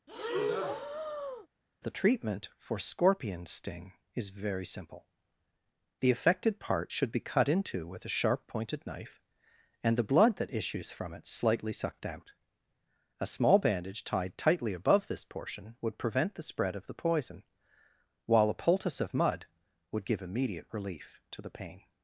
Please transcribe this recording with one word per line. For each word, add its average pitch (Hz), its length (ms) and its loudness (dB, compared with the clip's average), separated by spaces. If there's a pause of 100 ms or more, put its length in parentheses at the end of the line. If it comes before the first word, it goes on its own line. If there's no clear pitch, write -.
(1800)
The - 80 -6
treatment 113 640 0
for - 240 -6
scorpion 117 680 0
sting 87 460 -6 (240)
is 104 140 -4
very 98 360 -4
simple. - 400 -8 (960)
The 127 120 6
affected 180 500 2
part 87 320 0
should 117 200 0
be - 160 -2
cut 127 220 4
into 139 380 0
with 92 180 -10
a - 120 -2
sharp 117 300 2
pointed 117 380 -6
knife, - 340 -10 (640)
and 113 140 4
the 117 140 0
blood 196 260 6
that - 160 -4
issues 101 380 -2
from 85 240 -8
it 80 120 -12
slightly 110 460 2
sucked - 340 -4
out. 80 280 -8 (880)
A - 120 -2
small 156 260 6
bandage 95 440 -2
tied 92 340 -4
tightly 127 360 2
above 147 340 4
this - 160 -4
portion - 560 -10
would 113 180 -2
prevent 127 380 0
the 160 80 -6
spread 95 320 -2
of 95 100 -8
the 123 80 -10
poison, 156 500 -2 (840)
while 110 240 6
a - 100 -4
poultice - 400 2
of - 140 -2
mud 123 320 0 (440)
would 107 140 -4
give 101 180 0
immediate 98 500 -4
relief 98 500 -8 (100)
to - 100 -12
the 101 140 -12
pain. 92 300 -12 (180)